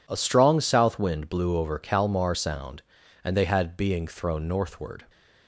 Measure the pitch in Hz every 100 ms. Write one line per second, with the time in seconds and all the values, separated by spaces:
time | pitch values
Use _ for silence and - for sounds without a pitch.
0 | - 104 - 127 135 160 - 123 117 -
1 | 98 78 76 90 87 85 78 76 - 101
2 | 104 98 90 85 - 71 67 67 _ _
3 | - _ - 92 87 95 87 87 101 87
4 | 82 - 85 78 80 95 101 - - -
5 | - _ _ _